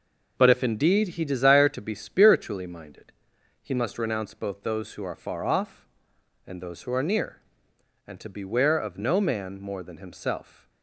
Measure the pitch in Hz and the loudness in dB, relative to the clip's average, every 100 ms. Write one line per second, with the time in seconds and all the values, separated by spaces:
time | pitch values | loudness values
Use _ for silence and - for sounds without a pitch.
0 | _ _ _ _ 127 123 123 107 156 202 | _ _ _ _ 6 6 2 2 2 4
1 | 202 160 147 131 135 139 143 - 104 104 | 0 -4 -2 2 6 6 4 0 -8 -10
2 | - - 214 180 - 98 90 85 78 - | -4 6 6 6 0 -6 -6 -10 -14 -20
3 | - _ _ _ _ _ - 127 117 - | -20 _ _ _ _ _ -4 -2 -2 -2
4 | 113 110 110 - 104 95 113 110 107 - | -2 -2 -4 -4 -6 -4 -4 -4 -4 -6
5 | 95 82 - 87 101 160 208 - _ _ | -8 -6 -6 -4 0 0 -2 -14 _ _
6 | _ _ _ _ - 92 87 85 - 127 | _ _ _ _ -12 -10 -8 -8 -4 -2
7 | 147 208 98 - _ _ _ _ _ _ | 0 -2 -4 -12 _ _ _ _ _ _
8 | - 92 104 98 95 117 143 156 104 85 | -16 -12 -10 -8 -4 0 2 0 -4 -4
9 | 110 180 190 107 95 98 98 98 87 85 | 0 2 0 -2 -4 -8 -6 -8 -8 -12
10 | 95 - 131 92 - - _ _ | -12 -6 -4 -4 -8 -20 _ _